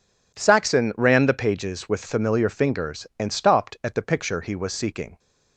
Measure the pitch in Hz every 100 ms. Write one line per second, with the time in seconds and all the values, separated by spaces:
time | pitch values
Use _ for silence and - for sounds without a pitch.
0 | _ _ _ - - 214 - 139 113 104
1 | 123 127 135 - 117 98 98 90 - 104
2 | - 113 110 113 107 - 139 98 78 76
3 | - - 104 - 202 143 - - 117 -
4 | - 165 - 87 80 95 95 - 110 -
5 | 76 - _ _ _